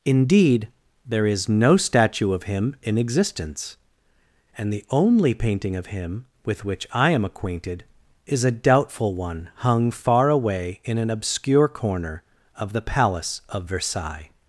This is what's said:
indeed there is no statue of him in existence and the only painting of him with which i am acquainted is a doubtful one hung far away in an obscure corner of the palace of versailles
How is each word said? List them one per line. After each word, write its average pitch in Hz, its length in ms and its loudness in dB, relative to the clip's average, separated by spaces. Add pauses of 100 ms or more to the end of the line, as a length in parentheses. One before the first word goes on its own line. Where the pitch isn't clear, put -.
indeed 131 640 4 (380)
there 110 200 0
is 101 200 0
no 113 300 6
statue 110 560 2
of 92 100 -4
him 104 380 -4
in 110 160 -2
existence 117 800 -4 (800)
and 104 160 -4
the 104 160 -6
only 180 460 2
painting 101 400 -2
of 90 120 -8
him 95 380 -8 (180)
with 104 220 -6
which 98 260 -8
i 135 200 2
am 131 120 0
acquainted 90 600 -8 (420)
is 127 180 -2
a 120 160 0
doubtful 127 540 2
one 87 440 -8
hung 117 340 2
far 127 400 2
away 98 520 -2
in 113 140 -4
an 113 140 -2
obscure 135 560 0
corner 87 560 -6 (340)
of 101 160 -8
the 113 80 -4
palace 101 680 -2
of 95 160 -6
versailles 82 640 -6 (200)